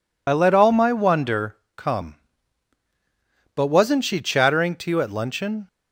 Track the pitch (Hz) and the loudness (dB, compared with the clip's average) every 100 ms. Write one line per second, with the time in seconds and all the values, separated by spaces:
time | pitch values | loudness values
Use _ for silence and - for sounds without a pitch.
0 | _ _ - 147 180 196 214 226 233 240 | _ _ -4 0 2 4 4 4 0 0
1 | 196 165 123 107 107 _ _ - 151 110 | 0 0 -2 -4 -4 _ _ -10 -6 -6
2 | 82 73 _ _ _ _ _ _ _ _ | -8 -18 _ _ _ _ _ _ _ _
3 | _ _ _ _ _ - 143 160 220 277 | _ _ _ _ _ -4 2 4 4 0
4 | 233 180 - 139 131 156 170 165 - 165 | -2 -6 -2 2 2 2 -2 -6 -4 -4
5 | 117 101 123 - 202 214 190 _ _ | -4 -6 -6 -6 -8 -8 -12 _ _